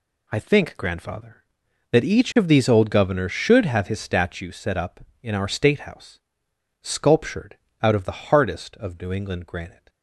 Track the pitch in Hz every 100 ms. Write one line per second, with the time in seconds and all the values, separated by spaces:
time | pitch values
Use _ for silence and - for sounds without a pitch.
0 | _ _ _ 110 - 208 170 - 90 87
1 | - - 117 _ _ _ _ _ _ 120
2 | 123 220 - 254 175 143 123 113 107 104
3 | 95 92 92 - - 247 190 113 95 110
4 | - 95 90 - 87 - - 90 85 _
5 | - _ 117 104 98 - 143 147 - -
6 | - _ _ _ _ _ _ _ - -
7 | 143 156 - 95 - - _ _ 110 107
8 | 95 - - 147 117 - - - 104 85
9 | 90 95 98 90 85 87 85 _ _ _